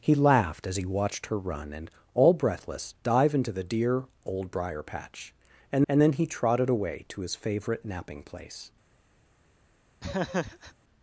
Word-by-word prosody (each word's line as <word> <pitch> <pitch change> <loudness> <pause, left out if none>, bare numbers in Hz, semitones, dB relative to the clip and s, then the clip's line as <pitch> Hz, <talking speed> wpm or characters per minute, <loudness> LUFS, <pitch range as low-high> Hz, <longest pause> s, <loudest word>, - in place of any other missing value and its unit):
He 155 - +6
laughed 130 - +4
as 95 0 -3
he 95 - -3
watched 100 +2 -2
her 110 - -2
run 75 -7 -7
and, 80 +2 -11 0.2
all - - +9
breathless, - - -4
dive 130 +6 +4
into 130 -4 +1
the 95 -2 -5
dear, 120 +6 0 0.2
Old 95 -1 -5
Briar 90 -4 -5
patch, - - -12 0.4
and 140 +1 +4
and 145 +1 +5
then 155 +1 +7
he 165 +4 +1
trotted 125 -4 +1
away 110 -5 -2
to 100 - -9
his 90 - -4
favorite 110 +2 -4
napping 90 -8 -10
place. - - -14
110 Hz, 150 wpm, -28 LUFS, 95-130 Hz, 0.4 s, all